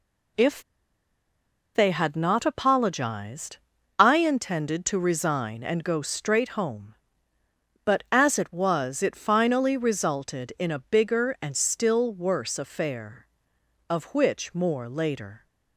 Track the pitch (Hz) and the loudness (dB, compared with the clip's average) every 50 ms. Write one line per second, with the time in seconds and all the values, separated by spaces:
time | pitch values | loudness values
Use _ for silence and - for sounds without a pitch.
0 | _ _ _ _ _ _ _ - 233 285 - - - _ _ _ _ _ _ _ | _ _ _ _ _ _ _ 2 2 2 2 -2 -20 _ _ _ _ _ _ _
1 | _ _ _ _ _ _ _ _ _ _ _ _ _ _ _ - 208 196 165 151 | _ _ _ _ _ _ _ _ _ _ _ _ _ _ _ 2 2 2 2 0
2 | 170 151 147 160 165 175 202 233 - 320 - - - 269 269 262 240 196 156 - | -2 -2 0 -2 0 0 0 2 0 -2 -4 0 2 2 4 4 2 -2 -2 -2
3 | 127 113 110 104 101 104 123 160 - - - _ _ _ _ _ _ _ _ - | -4 -4 -4 -8 -10 -12 -12 -14 -14 -14 -16 _ _ _ _ _ _ _ _ 6
4 | 196 233 294 330 339 320 285 240 - - 185 160 151 143 156 170 180 - - 190 | 8 8 8 6 4 2 0 0 -2 -2 -2 -2 -2 -2 -4 -4 -2 -2 -2 0
5 | 175 175 170 156 - 165 147 135 120 107 110 113 120 113 170 170 156 180 165 156 | 0 0 0 0 0 0 0 0 -2 -4 -6 -8 -6 -4 -4 -2 -2 -2 -2 -2
6 | 143 - - - - - 214 226 254 - - 220 190 147 113 104 101 107 - _ | -2 -6 -8 -6 -2 0 0 0 0 -2 -4 -4 -4 -4 -6 -10 -16 -20 -20 _
7 | _ _ _ _ _ _ _ _ _ _ _ _ _ _ _ _ _ - 202 - | _ _ _ _ _ _ _ _ _ _ _ _ _ _ _ _ _ 0 0 0
8 | - _ 233 247 277 294 - - 170 - - 170 190 190 175 151 131 127 139 - | 0 _ 4 4 4 4 2 0 -4 -4 -2 -2 0 2 2 2 0 -4 -4 -2
9 | 196 180 - - - - 208 220 226 240 247 254 262 269 269 262 240 233 214 - | -2 -2 -2 -4 0 2 4 4 4 4 2 2 2 0 0 0 0 0 0 2
10 | - 170 143 139 139 - - 131 127 123 - - 185 170 156 139 - _ - 220 | 0 0 0 -2 -6 -8 -8 -8 -8 -10 -6 -6 -4 -4 -4 -6 -4 _ 2 2
11 | 226 214 233 226 240 262 - _ - 147 135 - - - - - 233 220 226 233 | 2 2 0 -2 -2 -2 -4 _ -10 -8 -4 -4 -2 -2 -2 0 0 2 2 2
12 | 247 240 208 180 175 185 185 147 113 - - - 139 - - - 170 147 131 117 | 0 -2 -4 -4 -2 -2 -2 -2 -4 -6 -6 -6 -8 -8 -4 -4 -4 -4 -4 -6
13 | 110 107 113 - _ _ _ _ _ _ _ _ _ _ _ _ _ _ 170 165 | -10 -14 -16 -20 _ _ _ _ _ _ _ _ _ _ _ _ _ _ -4 -4
14 | - - - 285 285 180 110 - - - - 175 180 180 151 131 120 117 127 156 | -4 -4 0 2 2 2 2 -2 -10 -8 -4 -2 -2 -2 -2 -4 -6 -8 -6 -4
15 | 165 156 139 - 107 98 104 - _ _ _ _ _ _ _ | -2 -2 -4 -6 -10 -16 -16 -20 _ _ _ _ _ _ _